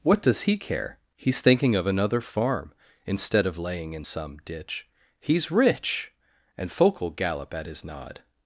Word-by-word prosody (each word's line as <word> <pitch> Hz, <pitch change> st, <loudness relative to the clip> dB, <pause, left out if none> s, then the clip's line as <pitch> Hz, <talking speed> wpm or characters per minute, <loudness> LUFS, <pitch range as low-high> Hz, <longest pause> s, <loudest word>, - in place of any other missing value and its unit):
What 205 Hz, +2 st, +4 dB
does -, -, +4 dB
he 205 Hz, 0 st, +2 dB
care? 200 Hz, -, -6 dB, 0.2 s
He's 130 Hz, -1 st, +1 dB
thinking 125 Hz, -2 st, +6 dB
of 95 Hz, -, 0 dB
another 100 Hz, +5 st, +1 dB
farm, 115 Hz, +2 st, -3 dB, 0.3 s
Instead 100 Hz, 0 st, +2 dB
of 85 Hz, -2 st, -5 dB
laying 85 Hz, -2 st, -6 dB
in 75 Hz, -2 st, -8 dB
some 75 Hz, -1 st, -4 dB
ditch 80 Hz, -1 st, -9 dB, 0.3 s
He's 155 Hz, +1 st, +1 dB
rich! 240 Hz, +7 st, +2 dB, 0.4 s
And -, -, -7 dB
folk'll 90 Hz, -, +2 dB
gallop 70 Hz, 0 st, -4 dB
at -, -, -7 dB
his -, -, -7 dB
nod. -, -, -13 dB
100 Hz, 165 wpm, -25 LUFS, 85-135 Hz, 0.4 s, thinking